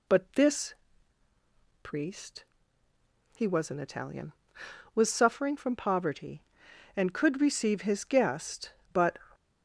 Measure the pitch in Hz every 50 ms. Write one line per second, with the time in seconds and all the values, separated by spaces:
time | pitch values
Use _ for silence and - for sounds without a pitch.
0 | _ _ 196 185 185 _ - - 277 294 285 - - - - _ _ _ _ _
1 | _ _ _ _ _ _ _ _ _ _ _ _ _ _ _ _ _ - - 147
2 | 147 175 202 - - - _ - - _ _ _ _ _ _ _ _ _ _ _
3 | _ _ _ _ _ _ _ - 233 196 180 160 156 - 139 147 143 - - 120
4 | 127 139 147 135 131 156 - _ _ _ _ - - - - - - - _ 220
5 | 226 214 - - 247 233 - - 285 277 294 - - 262 254 - - 208 190 185
6 | 180 156 135 - 156 139 139 147 _ _ _ _ - - - - - - _ 202
7 | 190 180 180 - 294 311 262 269 294 285 - - - 214 208 180 180 208 202 202
8 | - _ 269 262 226 151 123 156 - - - - - - - _ _ _ _ 180
9 | 175 170 - - - - - _ _ _ _ _